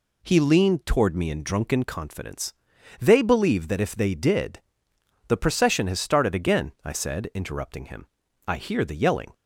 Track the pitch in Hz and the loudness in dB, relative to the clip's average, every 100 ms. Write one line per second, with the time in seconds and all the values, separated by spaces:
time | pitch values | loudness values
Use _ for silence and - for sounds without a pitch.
0 | _ _ - 180 143 165 196 175 - - | _ _ 2 4 6 6 4 2 0 2
1 | 104 85 82 76 76 98 113 127 123 - | 2 2 -2 -4 -4 -2 0 -2 -2 -8
2 | 78 - - - - _ _ _ - - | -10 -12 -14 -10 -12 _ _ _ -20 -2
3 | 127 240 220 240 196 98 80 95 101 110 | 6 6 6 2 4 0 -2 -2 -2 -2
4 | 101 82 143 208 - - _ _ _ _ | -2 0 0 0 -4 -12 _ _ _ _
5 | _ _ _ 117 160 - 240 - 98 92 | _ _ _ -2 0 2 0 2 -2 -4
6 | - 147 117 90 87 196 76 _ 76 - | 0 0 0 -2 0 -2 -2 _ -10 -8
7 | - 76 113 98 90 71 65 - 67 55 | -6 -6 -6 -8 -6 -8 -8 -12 -14 -16
8 | - _ _ _ - 87 - 233 73 76 | -18 _ _ _ -8 -8 -4 -4 -4 0
9 | 143 71 - - | 0 0 -8 -18